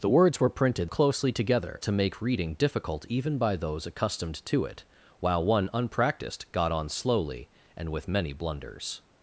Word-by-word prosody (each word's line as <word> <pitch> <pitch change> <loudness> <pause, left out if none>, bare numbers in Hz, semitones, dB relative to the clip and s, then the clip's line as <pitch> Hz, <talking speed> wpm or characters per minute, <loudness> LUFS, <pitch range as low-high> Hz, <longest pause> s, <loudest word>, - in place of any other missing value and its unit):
The - - +2
words 180 -4 +7
were 125 - +5
printed 120 -13 +1
closely 140 - +3
together 120 +1 0
to 105 - -1
make 100 +2 +1
reading 110 -9 -1
difficult 85 - -1
even 135 +4 -1
by 110 -5 +2
those 80 -2 -4
accustomed 80 -4 -3
to - - +1
it, - - -12 0.4
while 90 -1 +1
one 105 -3 +3
unpracticed 115 -1 -1
got 85 -2 +1
on 80 -2 -2
slowly 60 -3 -1 0.2
and 80 0 -7
with 80 +2 -5
many 90 -5 0
blunders. 70 -2 -7
95 Hz, 170 wpm, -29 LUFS, 80-125 Hz, 0.4 s, words